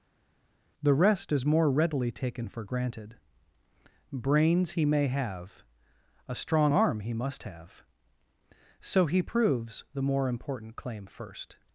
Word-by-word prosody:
The 145 -1 +5
rest 185 +3 +3
is 140 -2 +1
more 155 0 +4
readily 140 -4 +1
taken 120 -3 -5
for 110 +2 -8
granted. 115 -1 -5 1.0
Brains 155 +6 +3
he 155 -2 0
may 145 -1 +3
have, 105 - -5 0.6
a 125 - -5
strong 150 -1 +2
arm 115 -6 +3
he 115 +3 -5
must 135 +4 -4
have: 85 -5 -14 1.0
so 185 - +3
he 180 +3 +2
proves 135 - 0
the 135 - -3
more 135 -1 +1
important 120 -2 -6
claim 110 -6 -8
first. - - -12
135 Hz, 135 wpm, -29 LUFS, 115-150 Hz, 1.0 s, The